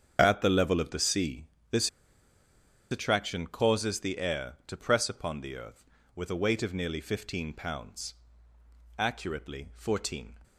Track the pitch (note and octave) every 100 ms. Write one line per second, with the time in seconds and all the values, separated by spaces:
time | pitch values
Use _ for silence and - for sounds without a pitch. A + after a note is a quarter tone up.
0 | _ - G2 G#2 G2+ F#2+ F2 F2 D#2 D#2
1 | - G2+ E2+ B1+ D2 _ _ A#2 - _
2 | _ _ _ _ _ _ _ _ _ B2
3 | - G#2 - F2+ E2 - A2+ A2 A2 G2
4 | G2 - F2+ D2+ B1+ - - F#2+ - A#2
5 | - - E2+ D2+ C2+ B1+ A1 - _ _
6 | _ - F2 F2 G#2 A2+ G#2 F2+ E2+ D#2+
7 | - G#2 - F#2 D#2+ D2 F2 D2 G#1 -
8 | - - - - - - - - - -
9 | A2 - F2+ D2+ - C#2 C#2 - - G2+
10 | - D2+ G#1+ - -